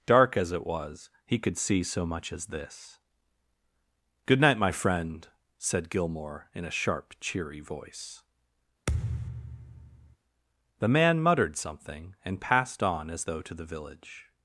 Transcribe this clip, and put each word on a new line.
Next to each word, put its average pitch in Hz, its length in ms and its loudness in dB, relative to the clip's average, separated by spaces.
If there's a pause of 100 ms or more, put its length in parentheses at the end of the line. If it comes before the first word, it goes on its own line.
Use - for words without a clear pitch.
Dark 123 300 8
as 90 160 0
it 85 140 -4
was, 76 440 -6 (160)
he 123 120 0
could 98 200 -2
see 95 260 2
so 87 220 -2
much 82 280 -6
as 80 140 -10
this. - 520 -12 (1300)
"Good 131 160 6
night, 143 160 6
my 98 140 4
friend," 82 560 0 (320)
said 82 300 -2
Gilmore, 78 640 -4
in 87 120 -8
a 80 60 -8
sharp - 480 -4
cheery 76 400 -6
voice. - 640 -12 (2500)
The 107 100 2
man 160 320 6
muttered 147 360 4
something, 78 580 -10 (100)
and 95 160 -4
passed 127 420 2
on 82 280 0
as 82 140 -8
though 80 200 -6
to - 120 -12
the 80 120 -10
village. 76 640 -14 (140)